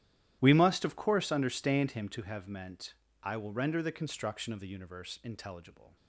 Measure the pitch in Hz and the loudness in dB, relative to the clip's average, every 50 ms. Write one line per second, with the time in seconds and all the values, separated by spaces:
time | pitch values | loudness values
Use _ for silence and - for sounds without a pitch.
0 | _ _ _ _ _ _ _ _ 131 135 147 160 175 190 180 - - 175 - - | _ _ _ _ _ _ _ _ 8 10 10 10 8 8 6 2 -4 -6 -6 -2
1 | - 214 214 196 - - 156 143 135 123 - - - 143 139 139 143 135 - 120 | 0 2 2 2 0 0 -2 0 0 -2 -4 -2 0 2 2 2 2 0 -2 -6
2 | 104 98 - 123 101 95 107 104 90 98 101 95 92 92 92 - - - - _ | -6 -6 -8 -8 -8 -8 -10 -10 -10 -10 -10 -10 -10 -10 -12 -14 -16 -16 -16 _
3 | _ _ _ _ - 98 107 113 104 107 101 120 131 151 156 165 160 160 156 - | _ _ _ _ -6 -6 -4 -4 -6 -4 -4 -2 0 0 0 0 -2 -4 -4 -4
4 | 160 147 - - - 90 92 - - 120 113 101 98 92 98 95 92 90 90 90 | -6 -6 -6 -4 -4 -6 -4 -4 -8 -8 -6 -8 -8 -10 -10 -10 -12 -12 -12 -12
5 | 87 - - - - 120 107 - - 101 92 87 85 90 78 - 57 - - _ | -12 -12 -14 -12 -10 -12 -10 -10 -10 -12 -12 -12 -14 -18 -20 -20 -20 -20 -20 _
6 | _ | _